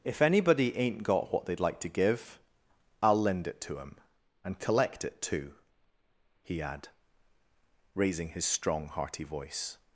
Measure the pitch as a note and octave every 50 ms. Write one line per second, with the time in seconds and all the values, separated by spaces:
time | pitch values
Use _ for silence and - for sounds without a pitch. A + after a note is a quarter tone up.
0 | _ C3 A#2+ - D3 D#3 F3+ G#3 F#3+ E3+ D#3+ C#3 C3 B2 - A2 B2 B2 G#2 A2
1 | G#2 - G2 F#2 - - - - - - F2+ - F2+ E2 - - - E2+ - F#2+
2 | F#2+ G#2 A#2 A#2+ - - - - _ _ _ _ _ _ _ _ _ _ _ _
3 | - A2 G#2 G#2+ G#2+ G2+ F#2 F2+ E2 E2 - - - - D2+ C#2 C#2 C#2+ - -
4 | _ _ _ _ _ _ _ _ _ F#2+ F#2+ - - - A2 B2 C3 - - -
5 | - - - _ - - - D#2 C#2 C#2+ - _ _ _ _ _ _ _ _ _
6 | _ _ _ _ _ _ _ _ _ - F2+ E2 D2+ C#2+ C#2+ D2 - - _ _
7 | _ _ _ _ _ _ _ _ _ _ _ _ _ _ _ _ _ _ _ F#2+
8 | G2 F#2+ F2+ D#2+ E2+ E2 - F2 E2 - - - - F#2 D#2+ D#2 D2+ D2 - D#2
9 | D2 C#2+ - - D#2 C#2 D2+ D2 C#2 C#2+ - - - - - _ _ _ _